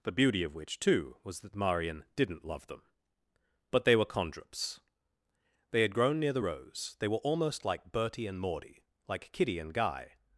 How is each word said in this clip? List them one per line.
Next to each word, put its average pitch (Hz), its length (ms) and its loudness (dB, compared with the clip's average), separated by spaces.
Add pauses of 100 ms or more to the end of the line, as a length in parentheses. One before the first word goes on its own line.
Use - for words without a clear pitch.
The 110 80 -4
beauty 101 320 4
of 76 120 -6
which 78 240 -10
too 85 440 2
was 95 180 -12
that 101 140 -16
Marian 85 500 0 (100)
didn't 92 300 -2
love 78 220 -8
them. - 160 -12 (840)
But 127 160 2
they 120 100 10
were 107 100 6
Condrips - 760 -6 (920)
they 113 100 4
had 104 120 2
grown 127 260 2
near 147 140 0
the 131 100 0
rose; - 580 -6
they 113 80 -2
were 107 100 2
almost 156 460 -2
like 90 300 -4
Bertie 113 340 -2
and 95 140 -6
Maudie, 87 440 -6 (220)
like 95 260 -8
Kitty 107 260 0
and 80 140 -10
Guy. 78 400 -2 (240)